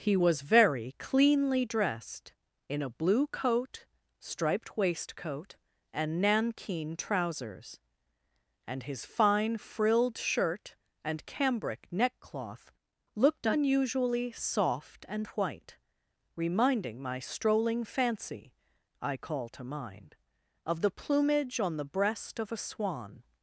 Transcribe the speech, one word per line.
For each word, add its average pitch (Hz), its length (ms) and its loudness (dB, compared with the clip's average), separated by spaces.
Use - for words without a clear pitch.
He 202 160 4
was 175 280 4
very 143 540 4
cleanly 277 680 4
dressed, 165 680 -2
in 143 120 -2
a 139 80 -2
blue 202 380 2
coat, - 580 -2
striped - 560 -2
waistcoat, 170 800 -4
and 156 280 -2
nankeen 202 720 0
trousers; 165 880 -4
and 127 200 -6
his 139 200 -8
fine 214 520 2
frilled 226 600 0
shirt - 600 -2
and 156 220 -4
cambric 220 680 -2
neckcloth 143 800 -4
looked 262 280 4
unusually 262 840 2
soft - 800 -2
and 214 260 -4
white, 147 440 -4
reminding 170 680 0
my 127 160 -4
strolling 226 640 0
fancy - 680 -4
(I 135 160 -4
call 131 320 -4
to - 160 -12
mind) 123 500 -10
of 165 160 0
the 196 100 4
plumage 285 680 0
on 175 160 0
the 147 160 -4
breast 202 480 -2
of 214 140 -4
a 220 40 -4
swan. 131 680 -6